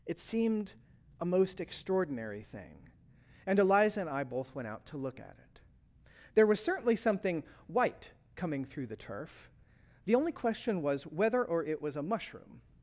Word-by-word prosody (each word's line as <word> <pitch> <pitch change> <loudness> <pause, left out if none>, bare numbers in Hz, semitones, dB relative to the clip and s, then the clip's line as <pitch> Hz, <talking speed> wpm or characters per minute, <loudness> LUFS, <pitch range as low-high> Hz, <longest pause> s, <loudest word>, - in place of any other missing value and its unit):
It 170 - -6
seemed 220 -3 0 0.5
a 170 - -4
most 185 +1 +3
extraordinary 140 - -3
thing, - - -17 0.6
and 195 +1 +3
Eliza 200 +2 +6
and 175 - -4
I 140 0 -2
both 130 +1 -7
went 130 -5 -6
out 110 +1 -10
to 150 - -11
look 135 -2 -7
at - - -18
it. 65 0 -27 0.7
There 220 0 +9
was 215 -1 +3
certainly 340 -11 +2
something 190 -7 0 0.2
white - - 0 0.2
coming 145 -7 -3
through 135 0 -8
the 110 -1 -10
turf; - - -12 0.5
the 220 +6 +5
only 305 +7 +3
question 230 - -1
was, 140 -1 0
whether 220 +10 +2
or 170 -7 -1
it 155 0 -3
was 150 0 -5
a 145 - -3
mushroom. 225 +9 -6
180 Hz, 170 wpm, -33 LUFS, 140-215 Hz, 0.7 s, There